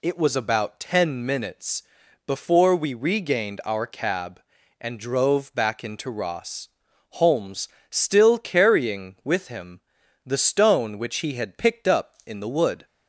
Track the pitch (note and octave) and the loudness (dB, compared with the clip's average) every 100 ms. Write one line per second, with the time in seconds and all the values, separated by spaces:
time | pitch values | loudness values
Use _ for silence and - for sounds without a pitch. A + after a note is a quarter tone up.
0 | E3 F3 D3+ C3 A2+ A2 G#2 _ - F3+ | -4 0 0 0 0 -2 -2 _ -2 0
1 | E3+ B2+ A#2+ C3+ G2+ - - - _ _ | 0 -2 -4 -4 -6 -10 -10 -10 _ _
2 | _ _ - C#3 - E3+ F#3 F3+ D3 A#2 | _ _ -6 -6 4 6 6 4 -2 -4
3 | D3 G#3+ D3+ B2 G#2 G2 - A2 A#2+ - | -2 -2 -2 -2 -2 -8 -4 -4 -4 -4
4 | A2 F#2 F2 F#2 _ _ _ _ A#2+ A#2 | -4 -4 -6 -14 _ _ _ _ -10 -10
5 | A#2 B2+ C3+ C#3+ C#3 A#2+ A2 A2 A2 G#2+ | -4 0 2 2 -2 -2 -2 -2 -12 -10
6 | - G#2+ F2+ E2+ - - - _ _ _ | -8 -6 -6 -6 -12 -14 -16 _ _ _
7 | _ - E3+ C3 G2 G2 - _ _ - | _ 2 4 4 -4 -12 -14 _ _ -6
8 | - G3 A3 A#3 - F3 G#3 G3 A#2 G2 | 2 6 6 4 0 4 4 4 0 -4
9 | F#2+ F#2+ C3 F3+ - A2+ F2+ F2 _ _ | -10 -12 -2 -2 -2 -12 -12 -18 _ _
10 | _ _ - C3+ - - G#3+ E3 A2 G#2 | _ _ -6 -2 0 4 4 4 0 -6
11 | A#2 - D#3 B2 G#2+ - - A3+ F#3 C3+ | -6 -4 -6 -4 -8 0 0 0 0 0
12 | - _ - G#2 G#2+ C#3+ D#3 F2 - _ | 0 _ -14 -10 -6 0 0 -2 -14 _